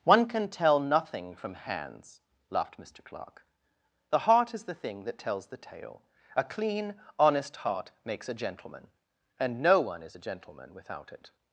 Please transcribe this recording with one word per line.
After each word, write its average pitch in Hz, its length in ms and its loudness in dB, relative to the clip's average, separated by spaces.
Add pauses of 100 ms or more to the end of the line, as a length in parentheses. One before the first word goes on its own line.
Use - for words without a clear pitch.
"One 220 220 8
can 220 240 -4
tell 151 300 4
nothing 139 560 -2
from 95 180 -10
hands," 76 680 -10 (280)
laughed - 300 -4
Mister - 240 -18
Clark. - 420 -14 (640)
"The - 160 2
heart 233 300 6
is 214 80 -10
the 180 100 -8
thing 101 300 -8
that 113 160 -8
tells 98 280 -4
the - 140 -16
tale. - 400 -16 (340)
A 135 80 2
clean, 208 560 -4 (200)
honest 143 380 4
heart 95 340 -4 (120)
makes 107 240 -6
a 127 60 -6
gentleman, 92 540 -10 (520)
and 123 220 -2
no 180 180 8
one 92 220 -4
is 80 140 -16
a 87 120 -18
gentleman 80 480 -12
without 90 380 -14
it." - 220 -20 (200)